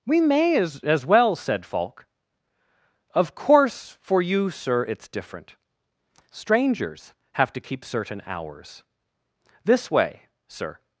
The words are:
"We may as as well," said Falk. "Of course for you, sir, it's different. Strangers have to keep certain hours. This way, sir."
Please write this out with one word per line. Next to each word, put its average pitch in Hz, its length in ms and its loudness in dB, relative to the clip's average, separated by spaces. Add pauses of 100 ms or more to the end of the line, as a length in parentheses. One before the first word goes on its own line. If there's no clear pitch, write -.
"We 320 160 2
may 320 360 2
as 160 260 -4
as 147 220 0
well," 208 300 4
said 104 280 -4
Falk. - 440 -8 (1040)
"Of 175 220 0
course - 640 2
for 190 180 0
you, 190 300 0
sir, 123 340 -2
it's 110 240 -8
different. - 500 -12 (720)
Strangers 214 840 -2 (200)
have 135 200 0
to 123 80 -10
keep - 240 -10
certain 104 400 -6
hours. 80 580 -12 (800)
This - 280 2
way, 107 380 0 (180)
sir." 78 320 -10 (220)